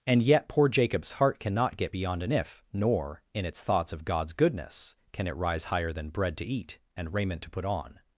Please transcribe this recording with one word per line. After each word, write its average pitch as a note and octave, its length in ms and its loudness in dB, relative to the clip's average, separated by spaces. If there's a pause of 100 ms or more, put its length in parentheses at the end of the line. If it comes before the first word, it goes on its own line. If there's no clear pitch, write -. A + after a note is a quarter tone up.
And B2 160 6
yet C#3+ 260 4
poor D3 180 6
Jacob's A#2 460 2
heart C#3 260 2
cannot G#2+ 380 0
get F2 160 -4
beyond F2+ 320 -2
an G#2 80 -2
"if;" - 320 -2 (100)
nor, G2 500 0 (100)
in G2+ 120 -4
its - 180 -6
thoughts F2 280 0
of D#2+ 140 -10
God's D#2+ 280 -2
goodness, - 640 -2 (160)
can F#2+ 160 -4
it D#2 80 -4
rise E2+ 300 -2
higher E2+ 260 0
than D#2 180 -6
"bread F2 280 -2
to E2 80 -6
eat, B2 340 -6 (160)
and E2 180 -6
raiment F#2+ 300 -2
to - 60 -16
put F2+ 160 -6
on." E2+ 340 -6 (200)